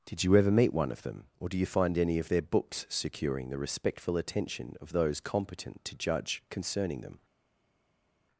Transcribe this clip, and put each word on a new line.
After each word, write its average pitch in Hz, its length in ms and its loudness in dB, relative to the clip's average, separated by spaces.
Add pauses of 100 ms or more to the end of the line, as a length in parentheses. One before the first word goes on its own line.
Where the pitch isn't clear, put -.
Did 87 200 -4
you 92 100 10
ever 101 160 8
meet 113 220 6
one 71 180 0
of 55 120 -8
them, 52 240 -8 (120)
or 90 80 -6
do 92 100 -2
you 92 80 4
find 90 320 2
any 85 220 2
of 80 80 -4
their 87 140 2
books - 480 -2
securing 67 600 -4
the 69 100 -6
respectful - 580 -2
attention - 640 -6
of 78 120 -14
those 80 280 2
competent - 640 -6
to - 120 -10
judge - 540 -4
concerning 90 520 -4
them? - 180 -14 (1200)